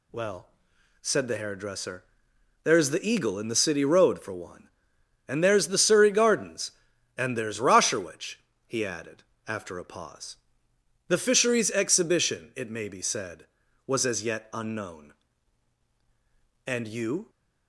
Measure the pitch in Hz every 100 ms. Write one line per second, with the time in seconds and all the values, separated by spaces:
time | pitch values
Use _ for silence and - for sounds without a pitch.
0 | _ 120 110 90 - _ _ _ _ _
1 | - 147 123 107 107 98 101 95 - 90
2 | _ _ _ _ _ _ 147 170 139 156
3 | 202 233 113 95 110 117 - 143 139 175
4 | 160 90 - 90 85 - _ _ _ _
5 | _ _ - 143 180 202 160 190 - 214
6 | 208 202 220 170 92 80 - _ _ _
7 | _ - 127 113 110 101 135 220 - 117
8 | 82 - - - _ _ _ 117 101 85
9 | 80 76 _ _ - 107 - 90 85 95
10 | 78 - - - _ _ _ _ _ _
11 | _ 170 240 254 240 240 190 202 196 -
12 | 165 170 - 101 80 - 117 113 104 92
13 | - 113 90 82 - _ _ _ - 131
14 | 127 110 110 110 - 113 110 110 95 80
15 | 73 _ _ _ _ _ _ _ _ _
16 | _ _ _ _ _ _ - 123 110 113
17 | 113 160 226 _ _ _